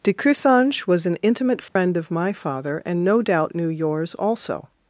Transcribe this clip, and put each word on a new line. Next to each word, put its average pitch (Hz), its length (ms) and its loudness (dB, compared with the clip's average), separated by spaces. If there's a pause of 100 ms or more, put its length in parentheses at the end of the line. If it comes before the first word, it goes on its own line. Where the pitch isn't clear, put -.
de 202 100 4
Crisange 269 720 2
was 175 180 2
an 175 120 0
intimate 240 440 0
friend 185 340 0
of 165 140 -4
my 175 240 -2
father, 143 540 -6
and 175 160 -2
no 208 180 2
doubt 175 340 0
knew 170 140 -2
yours 160 460 -4
also." - 560 -4 (180)